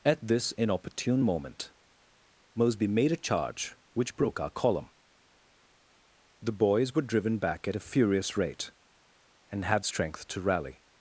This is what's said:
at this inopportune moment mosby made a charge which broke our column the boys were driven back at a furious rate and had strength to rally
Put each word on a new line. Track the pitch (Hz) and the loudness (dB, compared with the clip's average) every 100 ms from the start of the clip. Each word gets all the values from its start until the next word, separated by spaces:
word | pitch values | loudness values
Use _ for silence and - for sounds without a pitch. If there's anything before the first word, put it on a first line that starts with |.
at | 147 156 | 2 0
this | 110 117 - | 2 0 0
inopportune | - 113 92 - - - 127 | -2 0 0 -4 -6 -2 2
moment | 120 85 69 - - _ _ _ _ _ _ _ _ | 2 0 -4 -14 -16 _ _ _ _ _ _ _ _
mosby | 113 117 107 104 | 0 0 2 0
made | 107 147 | 2 2
a | 165 | 0
charge | - 92 64 - - - _ | 0 -2 -2 -8 -12 -14 _
which | - 123 | -4 -4
broke | - 117 - | -2 -2 -2
our | 73 | -6
column | - 127 85 - _ _ _ _ _ _ _ _ _ _ _ _ _ _ _ | 0 0 0 -4 _ _ _ _ _ _ _ _ _ _ _ _ _ _ _
the | 113 | -6
boys | 101 104 104 127 | 2 4 4 2
were | 151 127 | -2 0
driven | 113 104 110 | 0 2 0
back | 92 80 - | -2 -2 -4
at | |
a | 98 | -6
furious | - 139 110 98 - - | -2 2 4 4 0 -2
rate | 85 - - _ _ _ _ _ _ _ _ | -2 -4 -12 _ _ _ _ _ _ _ _
and | 101 | -6
had | 92 107 | 0 0
strength | - - 80 80 - | 0 -2 -4 -4 -10
to | - | -4
rally | 95 90 69 - _ _ | 0 0 -2 -14 _ _